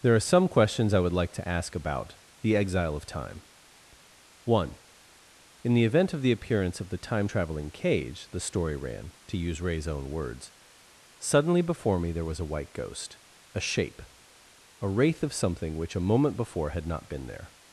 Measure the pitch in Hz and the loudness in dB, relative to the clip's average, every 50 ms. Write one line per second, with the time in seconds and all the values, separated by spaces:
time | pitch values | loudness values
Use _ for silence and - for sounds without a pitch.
0 | - 123 117 110 - - - 180 185 180 - - 107 104 - - 113 104 104 95 | 6 6 6 6 6 6 4 6 4 6 6 4 4 4 4 0 2 4 4 4
1 | 90 87 87 90 87 - - - - 90 87 85 82 - - 87 78 80 71 62 | 4 4 2 0 0 -2 -4 -8 -4 -2 -2 -2 -2 -4 -8 -6 -4 -4 -4 -4
2 | 50 - - - - - - - - 110 107 104 104 95 90 92 85 78 76 73 | -6 -8 -14 -20 -20 -20 -16 -4 0 2 2 2 2 2 2 0 0 0 -2 -4
3 | - - - 76 62 50 - 82 - - - - - - - - - - - - | -8 -8 -8 -8 -8 -8 -12 -16 -18 -20 -20 -20 -20 -20 -20 -20 -20 -20 -20 -20
4 | - - - - - - - - - 120 117 107 82 64 - - - - - - | -20 -20 -20 -20 -20 -20 -20 -10 0 2 2 2 2 -2 -6 -14 -20 -20 -20 -20
5 | - - - - - - - - - - - - - 120 120 120 117 113 117 160 | -20 -20 -20 -20 -20 -20 -20 -20 -20 -20 -20 -6 0 2 4 6 4 6 4 4
6 | 190 185 - 147 131 127 117 - - - 117 104 95 90 - - 92 87 95 87 | 2 2 -2 0 2 2 2 2 0 0 2 2 2 0 -2 -4 -8 -8 -8 -8
7 | - - 120 107 101 101 - 107 87 80 80 76 73 76 - - - 180 143 85 | -6 -4 -2 -2 -2 0 0 -2 -2 -2 -4 -6 -6 -8 -10 -4 -2 0 0 0
8 | 65 60 73 - - - - 90 - - - 98 85 80 76 69 67 64 55 50 | -2 -6 -10 -14 -16 -10 -8 -8 -8 -4 -2 -2 -2 0 -2 -4 -6 -8 -8 -10
9 | 55 80 - - - - - 90 85 85 82 78 90 87 82 80 76 82 76 71 | -12 -14 -16 -18 -12 -8 -6 -4 -2 -4 -4 -4 -2 -2 -2 -2 -4 -4 -6 -6
10 | 67 67 73 80 76 60 58 65 - - - - - - - - - - - - | -6 -6 -6 -6 -6 -6 -8 -12 -16 -20 -20 -20 -20 -20 -20 -20 -20 -20 -20 -20
11 | - - - - - - - 143 147 170 175 175 175 170 170 - - 113 98 87 | -20 -20 -18 -10 -4 4 4 4 4 6 2 2 2 0 -2 -2 0 0 2 2
12 | 85 85 82 85 82 80 78 82 85 73 78 76 71 - - - 62 50 - - | 0 -2 -2 -4 -4 -4 -4 -6 -6 -4 -4 -6 -6 -8 -8 -10 -10 -8 -10 -12
13 | - - - - - - - - - - - - - - - 123 87 - - - | -14 -14 -16 -20 -20 -20 -20 -20 -20 -8 -8 -6 -4 -2 -2 -2 -2 -2 -6 -16
14 | - - - - - - - - - - - - - - - - - 98 98 107 | -20 -20 -20 -20 -20 -20 -20 -20 -20 -20 -20 -20 -20 -20 -10 -6 -4 0 2 4
15 | 135 160 156 - - 147 - - - 95 85 - 85 78 78 80 82 - - 90 | 4 4 2 0 -4 -4 -2 -2 -2 -2 0 -2 -4 -6 -4 -4 -6 -4 -2 -2
16 | 87 95 110 127 147 143 95 - - - - 87 78 73 76 87 78 82 82 - | 2 4 4 4 4 2 0 -2 -6 -6 -4 -4 -4 -2 -4 -4 -4 -4 -6 -6
17 | - - 78 69 65 58 50 - - - - - - - | -6 -10 -10 -10 -10 -10 -12 -14 -16 -18 -20 -20 -20 -20